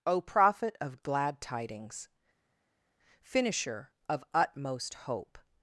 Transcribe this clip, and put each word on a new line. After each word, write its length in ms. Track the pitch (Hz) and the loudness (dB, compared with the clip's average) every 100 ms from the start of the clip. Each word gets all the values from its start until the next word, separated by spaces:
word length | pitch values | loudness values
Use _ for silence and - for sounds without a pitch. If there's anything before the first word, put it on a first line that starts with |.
| - | 2
O 120 | 180 | 0
Prophet 560 | - 214 196 202 226 - | 2 6 6 6 -4 -4
of 220 | 143 127 | -8 -6
glad 380 | - 139 143 143 | -2 2 2 -2
tidings, 680 | - 120 117 107 107 - - _ _ _ _ _ _ _ _ _ _ _ | -8 -6 -6 -10 -12 -14 -16 _ _ _ _ _ _ _ _ _ _ _
finisher 680 | - 262 247 - 139 107 131 _ - | -2 0 0 -2 -6 -8 -12 _ -4
Of 160 | 147 - | -4 0
utmost 580 | 160 - - 135 127 - | 2 2 0 -6 -6 -8
hope! 460 | - - 113 - - _ _ | -10 -4 -4 -6 -20 _ _